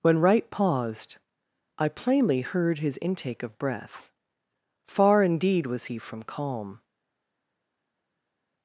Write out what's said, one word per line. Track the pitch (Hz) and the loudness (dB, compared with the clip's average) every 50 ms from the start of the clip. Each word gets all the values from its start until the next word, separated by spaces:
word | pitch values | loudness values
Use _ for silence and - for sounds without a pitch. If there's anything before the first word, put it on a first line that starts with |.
When | - 165 160 | 4 4 4
Wright | 160 165 185 208 233 - _ | 6 4 4 4 4 0 _
paused | - - 202 185 147 127 120 113 110 - - _ - _ _ _ _ _ _ _ _ _ _ _ _ | -2 0 0 2 2 0 -2 -4 -6 -10 -14 _ -16 _ _ _ _ _ _ _ _ _ _ _ _
I | - 156 | -4 -4
plainly | 151 - - - 247 262 285 254 180 135 127 | -4 -4 -4 -2 0 2 2 2 2 0 0
heard | 120 - - 180 170 170 165 147 | -2 -4 -2 -2 0 0 -2 -2
his | 156 147 127 - | -4 -4 -4 -4
intake | - 175 185 - - 135 117 _ - | -6 -6 -6 -4 -6 -8 -8 _ -10
of | 113 107 _ | -12 -8 _
breath. | 147 135 120 104 - - - - - _ _ _ _ _ _ _ _ _ _ _ _ _ _ _ _ | -4 -4 -4 -4 -10 -16 -20 -20 -20 _ _ _ _ _ _ _ _ _ _ _ _ _ _ _ _
Far | _ - - 196 202 208 208 | _ 2 4 6 6 6 6
indeed | 202 180 170 156 180 190 190 175 147 | 6 4 2 2 2 2 2 2 0
was | 123 123 120 - | -2 -6 -6 -6
he | - 123 113 | -8 -10 -10
from | - - 123 113 113 | -10 -12 -14 -12 -12
calm. | - - - 147 143 131 113 104 98 98 113 _ _ _ _ _ _ _ _ _ _ _ _ _ _ _ _ _ _ _ _ _ _ _ _ _ _ _ _ _ _ _ _ _ _ _ _ | -12 -8 -6 -6 -6 -6 -6 -8 -10 -12 -16 _ _ _ _ _ _ _ _ _ _ _ _ _ _ _ _ _ _ _ _ _ _ _ _ _ _ _ _ _ _ _ _ _ _ _ _